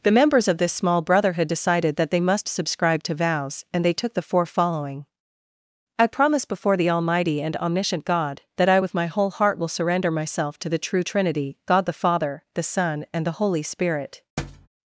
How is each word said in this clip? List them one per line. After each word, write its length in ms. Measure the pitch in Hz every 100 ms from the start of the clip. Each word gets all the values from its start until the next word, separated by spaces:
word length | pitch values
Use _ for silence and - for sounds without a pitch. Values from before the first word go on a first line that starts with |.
The 80 | 208
members 360 | 220 294 277 -
of 100 | 170
this 160 | 175
small 300 | - 180 175
brotherhood 440 | 160 185 202 170
decided 520 | 156 165 - 175 165 151
that 120 | 160
they 120 | 175
must 260 | 180 202 -
subscribe 560 | - 160 - 170 160
to 120 | -
vows 500 | 156 165 156 139 - -
and 100 | 175
they 100 | 175
took 200 | 175 240
the 80 | -
four 240 | - 180
following: 600 | 170 - 175 160 143 139 143 _ _ _ _ _ _ _ _ -
"I 80 | 233
promise 380 | - 294 294
before 320 | - 190 208 190
the 120 | 170
Almighty 520 | 170 170 175 175 147
and 160 | 156 160
Omniscient 480 | 170 175 196 170
God, 380 | - 175 151 139 _
that 140 | - 180
I 100 | 190
with 160 | 190
my 140 | 180 170
whole 240 | 208 196
heart 260 | - 208 170
will 160 | 165
surrender 380 | - 170 180 180
myself 480 | 160 156 - 147 -
to 100 | 160
the 80 | 160
true 260 | - 185
Trinity, 580 | 175 202 185 147 139 -
God 200 | - 185
the 80 | 180
Father, 500 | - 180 170 147 139 _
the 80 | -
Son 420 | 160 - 175 151 -
and 120 | 165
the 140 | 160 156
Holy 240 | 208 165
Spirit. 600 | 151 - 180 151 135 - _ - - - _ _